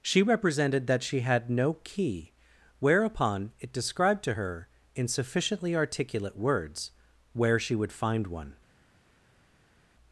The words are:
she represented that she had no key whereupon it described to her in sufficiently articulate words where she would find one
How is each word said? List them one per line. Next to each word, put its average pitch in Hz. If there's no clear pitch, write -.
she -
represented 147
that 127
she 139
had 120
no 123
key 104
whereupon 131
it 123
described 185
to 123
her 95
in 123
sufficiently 175
articulate 127
words 95
where 117
she 120
would 107
find 113
one 78